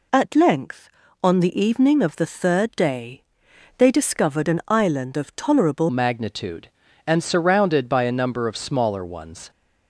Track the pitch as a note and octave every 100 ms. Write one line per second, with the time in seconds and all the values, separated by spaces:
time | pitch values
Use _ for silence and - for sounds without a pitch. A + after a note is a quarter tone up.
0 | _ C4 F#3 D4 E4+ D3 - - _ _
1 | _ _ F#3 F3+ F3 - G#3 A#3 C4+ D4
2 | E3+ - E3 - F#3 F3 A3 - E3 B2+
3 | A#2 C3 _ _ _ _ _ - B3+ C#4+
4 | - - E3+ D3 D#3+ E3 - A3 G3+ C#3
5 | B2+ D3 C#3+ - - D4 E3 C#3 E3 B2+
6 | B2 A#2 G#2+ - G2 E2 - _ _ _
7 | - E3 - F3+ E3+ G3 G3 D3+ B2 C3
8 | B2 B2 B2+ A#2+ A#2 - - C#3 A2+ G2
9 | F2+ E2+ D#2+ D#2+ - _ _ _